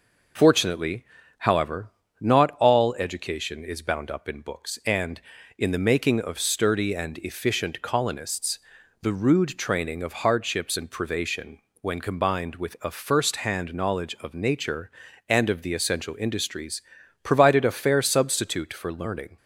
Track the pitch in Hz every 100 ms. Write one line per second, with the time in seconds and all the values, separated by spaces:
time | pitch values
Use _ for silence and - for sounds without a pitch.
0 | _ _ _ - 156 156 95 85 80 104
1 | _ - _ _ - 87 76 82 107 _
2 | _ _ 110 131 147 - 123 120 117 120
3 | 92 90 - 80 - 76 87 80 78 78
4 | 73 76 - 73 73 - - - - 101
5 | 85 85 - - - - 98 90 98 135
6 | 139 113 - 85 - - 107 104 101 90
7 | 85 78 90 - 123 107 87 - - 123
8 | 123 71 80 - - - _ - _ _
9 | 110 98 117 175 170 - - 92 80 82
10 | 85 - 117 117 - 95 85 90 85 -
11 | 82 85 85 - - - _ _ 95 87
12 | 101 90 95 92 85 87 87 - 85 -
13 | - 147 - - 113 95 87 87 95 95
14 | 85 - 78 82 110 143 - 76 92 -
15 | - - - 117 110 90 90 82 - 85
16 | 80 80 110 107 - 80 78 - _ -
17 | - _ - 139 139 139 127 - 139 139
18 | 135 135 135 - 107 92 80 - 87 85
19 | 98 82 69 90